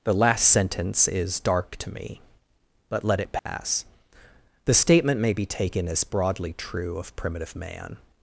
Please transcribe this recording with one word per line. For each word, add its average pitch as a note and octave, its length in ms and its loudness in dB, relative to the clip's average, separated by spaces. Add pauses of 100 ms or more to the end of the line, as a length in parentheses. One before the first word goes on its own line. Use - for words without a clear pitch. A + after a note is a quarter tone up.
(The G#2+ 100 0
last A2+ 360 4
sentence F#2+ 580 4
is F#2 320 -4
dark F2+ 380 0
to - 160 -10
me, - 300 -14 (680)
but A2 160 -4
let G2+ 140 2
it F#2+ 120 -6
pass.) - 540 -6 (800)
The B2+ 100 4
statement C#3+ 440 4
may A2 140 2
be G2+ 120 -2
taken F2+ 440 -4
as E2 160 0
broadly F#2 480 -2
true F2 460 -8
of - 180 -12
primitive E2 400 -8
man. E2+ 420 -12 (240)